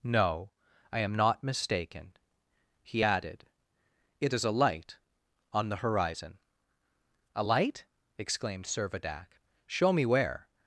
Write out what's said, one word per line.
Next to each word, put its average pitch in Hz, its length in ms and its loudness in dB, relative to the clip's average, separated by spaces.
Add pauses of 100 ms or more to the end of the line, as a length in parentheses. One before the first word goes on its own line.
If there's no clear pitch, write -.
"No, 98 460 2 (420)
I 117 80 -2
am 104 140 0
not 110 300 4
mistaken," 90 720 -4 (640)
he 110 220 0
added; 95 480 0 (720)
"it 139 100 0
is 120 140 -2
a 113 40 2
light 107 480 0 (540)
on 107 160 0
the 104 160 -4
horizon." 90 540 -2 (960)
"A 107 80 -2
light!" 123 420 0 (320)
exclaimed 98 500 -6
Servadac; 92 760 -8 (260)
"show 185 260 2
me 156 140 2
where." 117 420 0 (180)